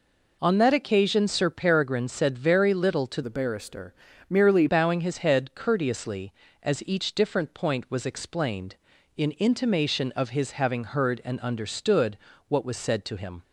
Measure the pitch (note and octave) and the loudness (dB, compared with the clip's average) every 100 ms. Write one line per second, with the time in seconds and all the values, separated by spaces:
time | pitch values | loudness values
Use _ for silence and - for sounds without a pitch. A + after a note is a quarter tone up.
0 | _ _ _ _ E3 G3 A#3+ C#4+ - G#3 | _ _ _ _ 2 4 4 4 2 2
1 | G3+ G#3+ G#3 - F3 - F3+ D#3+ C3+ B2+ | 4 2 0 0 -2 0 2 4 2 -2
2 | B2 - D3 B2 D3 F3+ G3+ F#3 F#3+ E3 | -4 0 -2 0 2 4 4 2 0 0
3 | C3 - B2 C3+ C3 G#2+ - G#2 F2+ _ | -2 -6 -6 -4 -4 -6 -10 -14 -16 _
4 | - - _ F#3 G3+ F#3+ D3+ E3+ E3 F3 | -20 -20 _ 4 6 6 4 4 2 0
5 | F3 - E3 C3+ C3+ - - A3 C#3 A2+ | -4 -2 2 2 0 -6 -2 0 0 -4
6 | - G2 G2 _ _ _ - C#3+ - F#3+ | -6 -8 -10 _ _ _ -4 -4 -2 -4
7 | - - G#3+ G3+ D3+ - E3 C3 - - | -4 -2 0 0 -4 -4 -2 -2 -4 -6
8 | C3+ - - E3+ C#3+ F#2+ F#2 - _ _ | -6 -8 -8 -2 -2 -2 -8 -16 _ _
9 | _ - D3+ D3 A3 A#3+ B3 F3+ C#3+ - | _ -4 -4 0 0 2 0 0 0 -2
10 | C3 - B2+ C3 C3 - C3 B2 A2 C#3+ | -4 -4 -4 -2 -4 -2 -2 -2 -4 -2
11 | B2+ B2 B2+ B2 B2 A2+ G#2+ - - F#3+ | -2 -2 -6 -6 -6 -6 -8 -6 0 2
12 | A2 G2+ - - _ C#3+ B2 A#2+ - A2+ | 2 -4 -20 -20 _ -4 -4 -6 -4 -4
13 | - G2+ F#2+ F2 _ | -4 -10 -10 -14 _